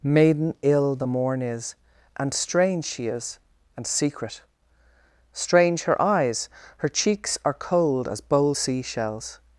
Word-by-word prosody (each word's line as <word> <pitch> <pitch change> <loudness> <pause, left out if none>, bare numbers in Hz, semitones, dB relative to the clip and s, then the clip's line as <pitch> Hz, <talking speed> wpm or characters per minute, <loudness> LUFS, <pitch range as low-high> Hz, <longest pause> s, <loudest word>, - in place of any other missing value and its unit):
Maiden 155 +2 +4
ill 140 -1 +3
the 130 0 -4
morn 130 +1 -1
is; 120 -1 -6 0.4
and 140 0 -3
strange 180 -1 +1
she 120 -6 -5
is, 120 +1 -6 0.4
and - - -10
secret. 145 -1 -2 0.9
Strange 175 - +3
her - - +1
eyes; 125 - +1 0.3
her 155 - -2
cheeks 210 +6 0
are 145 - +2
cold 145 -5 0
as 105 - -6
bold 145 -1 +2
sea 130 -2 -1
shells. 110 -3 -6
140 Hz, 140 wpm, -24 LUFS, 125-160 Hz, 0.9 s, Maiden